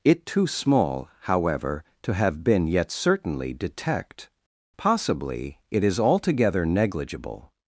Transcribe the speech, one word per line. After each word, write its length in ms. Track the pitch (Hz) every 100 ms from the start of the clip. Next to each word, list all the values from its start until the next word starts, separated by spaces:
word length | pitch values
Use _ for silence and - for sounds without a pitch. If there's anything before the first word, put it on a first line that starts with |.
It 220 | 147 165
too 220 | - 196 185
small, 640 | - 139 135 80 67 67 _
however, 640 | - 92 85 69 67 73 - _
to 100 | -
have 300 | 92 101 78
been 240 | 82 101 80
yet 240 | 87 82
certainly 600 | - 175 190 85 71 65
detect. 760 | 64 90 - - 123 - - - _ _ _ _ -
Possibly, 840 | 202 226 - 76 69 60 67 - _
it 140 | 107
is 160 | 101 95
altogether 680 | 113 190 - 135 107 90
negligible. 840 | 82 92 110 85 67 64 60 53 60 _